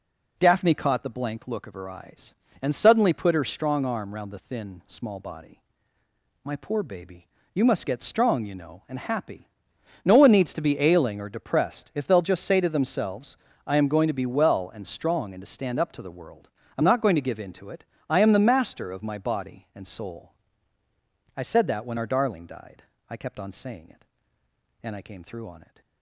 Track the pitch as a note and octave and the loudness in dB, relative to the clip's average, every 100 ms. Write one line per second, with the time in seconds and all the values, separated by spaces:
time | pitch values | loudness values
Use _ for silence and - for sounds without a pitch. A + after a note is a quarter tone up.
0 | _ _ _ _ F3 F3+ F3 D3+ C#3+ B2+ | _ _ _ _ 4 6 2 2 0 -2
1 | B2+ A#2+ A#2+ A2 - A2 - F#2+ F#2+ F#2 | -4 -6 -6 -6 -6 -8 -8 -12 -12 -12
2 | - - - _ _ - C#3 D3+ G#3+ A3+ | -16 -18 -20 _ _ -6 -4 6 6 8
3 | G3+ D#3 F3 D#3+ C3 - D3+ D3 C3 A#2 | 4 4 2 2 -2 -4 -2 0 -2 -4
4 | G2+ G#2+ G#2 G2 _ B2 G2+ F#2 _ - | -6 -8 -10 -12 _ -10 -8 -14 _ -10
5 | A#2 G2 F#2 D#2+ D#2+ - _ _ _ _ | -8 -8 -10 -12 -16 -20 _ _ _ _
6 | _ _ _ _ C#3+ D3 - G#3+ D3 F#2 | _ _ _ _ -10 -10 -4 -4 -4 -10
7 | F2 F2 _ _ _ F3 B3 G#3 - B2 | -14 -20 _ _ _ 2 2 2 0 -4
8 | - - B3 C#3 G#2+ F#2+ E2 E2 _ B2+ | -4 0 2 2 -4 -10 -14 -18 _ -10
9 | - A2+ - F2 _ _ _ _ _ - | -6 -6 -8 -18 _ _ _ _ _ -4
10 | F3 A#3 C#4 G3+ E3 - D3+ C#3+ D3 F3 | 6 8 10 8 4 0 -2 2 4 4
11 | B2 G#2 G#2 A2 - D#3+ G2 - - D3 | 2 -2 -8 -10 -2 0 0 -6 -10 -10
12 | - F3+ E3+ F#3 - F#3+ F3+ D#3 C3 - | 4 4 4 -2 2 2 2 0 -2 -2
13 | G2+ G2+ C#3+ - _ _ - D3 C#3+ D#3 | -6 -6 -14 -20 _ _ -2 2 4 2
14 | D#3+ C3+ B2+ C3 D#3 G#2+ F2+ G#2+ G2 - | 2 0 -2 2 2 2 -4 -12 -14 -6
15 | D#3+ E3+ G#2 F#2+ F#2 - C3 B2 E3+ - | -2 -2 -4 -10 -12 -8 -6 -4 -4 -6
16 | F#2+ F2 D#2+ D#2+ _ _ _ - D#3+ A#3 | -14 -14 -16 -18 _ _ _ 0 2 4
17 | G#3+ E3 B2+ G#2+ G2 - G2+ B2 _ _ | 2 2 0 -6 -8 -12 -16 -16 _ _
18 | _ D#3+ A3 G#3 G#3 C4+ B3+ - F#2+ F#2+ | _ 4 6 6 4 2 0 -6 -8 -8
19 | G#2+ G#2 A#2+ G#2+ F#2+ - _ G2+ F#2+ - | -8 -6 -4 -4 -6 -16 _ -16 -12 -10
20 | G2+ E2+ - _ _ _ _ _ _ _ | -10 -10 -18 _ _ _ _ _ _ _
21 | _ _ _ - B2+ - F3 G#2+ A#2+ A#2 | _ _ _ -8 0 2 2 -4 -4 -6
22 | A2+ C3 C3+ E2+ E2+ E2 - - _ _ | -2 0 0 -4 -14 -16 -18 -20 _ _
23 | _ A#2 C3 - G2 - C3 F#2+ D#2+ - | _ -10 -10 -10 -12 -10 -12 -12 -16 -20
24 | _ _ _ _ _ _ _ _ A2+ G#2 | _ _ _ _ _ _ _ _ -10 -10
25 | - F#2+ E2+ A#2 G#2+ E2 - _ _ _ | -12 -16 -12 -12 -12 -16 -20 _ _ _